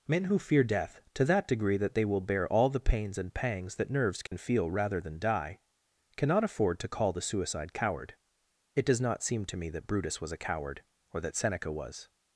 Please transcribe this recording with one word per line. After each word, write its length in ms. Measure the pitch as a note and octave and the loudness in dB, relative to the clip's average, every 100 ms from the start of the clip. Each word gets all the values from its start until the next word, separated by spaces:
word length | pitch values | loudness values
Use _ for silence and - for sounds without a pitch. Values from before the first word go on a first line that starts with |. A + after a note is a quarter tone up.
| - | 0
Men 180 | E3+ | -2
who 140 | F#3+ G3+ | 2 0
fear 240 | - D3 | 4 4
death 380 | A#2+ G2+ D#2+ - _ | 6 2 -2 -10 _
to 120 | - | 0
that 220 | C3+ G3 - | 4 4 2
degree 300 | A#2 G#2 G2 | 0 2 2
that 160 | G2+ | 2
they 120 | - | 2
will 160 | G#2 G2+ | 2 0
bear 260 | F#2 G2 F2+ | 0 0 2
all 220 | G#2+ C3 | 4 4
the 100 | C3+ | 4
pains 380 | - A2+ G#2 F#2+ | 4 2 0 -6
and 160 | F2+ | -6
pangs 420 | - B2+ G2 F2+ | -4 -4 -4 -6
that 140 | - - | -4 -2
nerves 320 | C3+ A2+ E2+ | 0 0 -2
can 160 | - F2+ | -8 -8
feel 320 | - A#2+ E2 | 0 2 2
rather 300 | F#2+ G#2 F#2 | 0 0 -2
than 200 | D#2+ D#2+ | -4 -4
die, 400 | A2 G#2 D2+ F2 _ _ _ _ _ - | -2 0 -4 -10 _ _ _ _ _ -2
cannot 260 | C#3+ F#3+ | 2 2
afford 360 | A3 - G2+ F2+ | 0 2 2 2
to 80 | - | -6
call 260 | - G#2 | 0 0
the 80 | F2 | 0
suicide 520 | - G2+ F2 D#2 D#2 | -4 -2 -2 -4 -6
coward. 420 | - A2 D2+ - - _ _ _ _ _ | -2 -2 -2 -8 -16 _ _ _ _ _
It 100 | - | 0
does 160 | C3 A#2+ | 2 2
not 220 | B2 G#2+ | 2 0
seem 220 | - A#2 | -2 -2
to 120 | G2 F#2 | -2 -6
me 120 | E2 | -6
that 180 | D#2+ - | -6 -2
Brutus 320 | G2+ D#2+ - | -2 0 -6
was 120 | D#2 | -6
a 60 | D#2+ | -6
coward 460 | - D#2+ C#2+ C#2+ _ _ _ | -4 -4 -4 -8 _ _ _
or 80 | F2 | -6
that 140 | D#2+ | -4
Seneca 360 | - A2 F2+ D#2+ | -2 -2 -2 -4
was. 380 | D2+ B1 - - _ _ | -6 -8 -12 -18 _ _